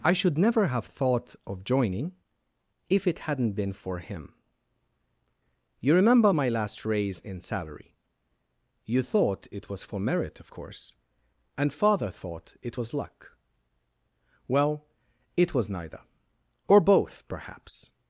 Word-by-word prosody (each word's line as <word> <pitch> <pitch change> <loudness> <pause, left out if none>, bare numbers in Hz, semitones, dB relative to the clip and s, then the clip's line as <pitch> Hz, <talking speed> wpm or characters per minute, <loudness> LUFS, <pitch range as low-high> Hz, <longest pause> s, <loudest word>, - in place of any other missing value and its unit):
I 175 - +6
should 180 -4 +2
never 215 +2 +4
have 125 -5 -2
thought 130 -3 -1
of 95 -1 -9
joining 125 - 0 0.8
if 195 +1 +3
it 175 -3 +1
hadn't 130 -8 -1
been 100 -1 -3
for 95 -2 -7
him. 85 - -11 1.5
You 140 +6 +4
remember 215 +2 +7
my 145 -7 +2
last 110 -3 -3
raise 105 -4 -1
in 95 -4 -10
salary? 80 -4 -7 0.9
You 125 +4 +2
thought 130 - +1
it 100 0 -10
was 100 -1 -7
for 100 - -7
merit, - - -2
of - - -21
course, - - -9 0.6
and 145 0 +1
father 210 - +3
thought 85 -2 -11
it 120 +1 -8
was 120 -3 -5
luck. - - -8 1.1
Well, 145 +3 +1 0.5
it 175 0 +4
was 120 -7 0
neither 85 -5 -8 0.7
or 205 +1 +10
both, 200 0 +3
perhaps. - - -9
125 Hz, 135 wpm, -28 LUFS, -, 1.5 s, or